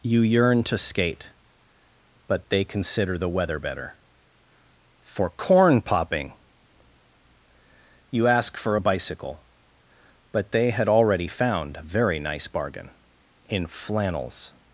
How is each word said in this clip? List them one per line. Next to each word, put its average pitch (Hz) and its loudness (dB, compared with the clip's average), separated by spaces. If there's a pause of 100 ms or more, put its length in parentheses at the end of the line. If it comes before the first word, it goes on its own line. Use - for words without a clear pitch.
You 117 4
yearn 117 4
to 113 -2
skate - -2 (960)
but 92 -2
they 98 2
consider 95 -2
the 90 -2
weather 85 -2
better 67 -10 (1040)
for - -4
corn 185 4
popping! 82 -2 (1800)
You 117 2
ask 120 2
for 107 -2
a 104 2
bicycle 92 -2 (920)
but 104 -2
they 117 2
had 107 0
already 104 4
found 82 -2
a 76 -16
very 85 -2
nice 73 -6
bargain 69 -8 (580)
in 92 -2
flannels! 90 -6 (180)